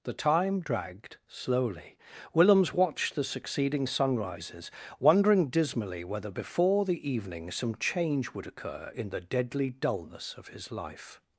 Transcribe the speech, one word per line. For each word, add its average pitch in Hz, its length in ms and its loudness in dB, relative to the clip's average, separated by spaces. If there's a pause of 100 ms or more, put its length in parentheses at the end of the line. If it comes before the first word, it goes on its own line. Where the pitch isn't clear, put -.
The 123 100 -4
time 185 480 2
dragged 92 560 -6 (100)
slowly. 123 720 -2 (340)
Willems 190 400 6
watched - 400 0
the 143 100 0
succeeding 139 640 -2
sunrises 95 840 -2 (280)
wondering 185 500 6
dismally 104 540 -2
whether 101 280 -4
before 180 540 2
the 175 220 -2
evening 92 440 -4
some 117 240 -2
change 147 560 -2
would 95 160 -8
occur - 480 -8
in 107 160 -6
the 92 100 -4
deadly 127 480 -2
dullness 113 720 -4
of - 100 -16
his - 240 -12
life. - 480 -10 (180)